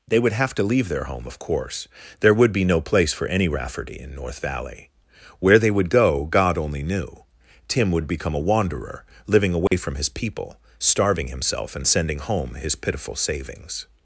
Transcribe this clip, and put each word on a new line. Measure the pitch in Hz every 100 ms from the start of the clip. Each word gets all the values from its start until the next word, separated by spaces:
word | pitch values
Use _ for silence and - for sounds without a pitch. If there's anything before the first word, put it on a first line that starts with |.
| -
They | 113
would | 120
have | 107 135
to | -
leave | 101 127 101
their | 71
home, | 64 64
of | 60 -
course; | - 76 64 - - - - -
there | 107
would | 107 120
be | 98
no | 90 82
place | - 104 78
for | - 64
any | 95 87
Rafferty | 71 64 - - -
in | 67
North | 67 64 62
Valley. | 71 65 64 64 - _ _ _ - -
Where | 92 110
they | 110
would | 101 87
go, | 120 104 71
God | 78 98 92 82
only | 76 73
knew; | 76 95 71 - _ _ _ _ -
Tim | 131 101
would | 85 78
become | 82 80
a | 73
wanderer, | 80 110 92 65 53 - _ - -
living | 104 98
away | 85 90 90
from | -
his | 71 -
people, | - 113 - - - _ _
starving | - - 101 87 65
himself | 65 - - 55
and | - 67
sending | 95 80 73
home | - 101 64
his | 60 78
pitiful | - - - -
savings. | - - 73 67 - - - - _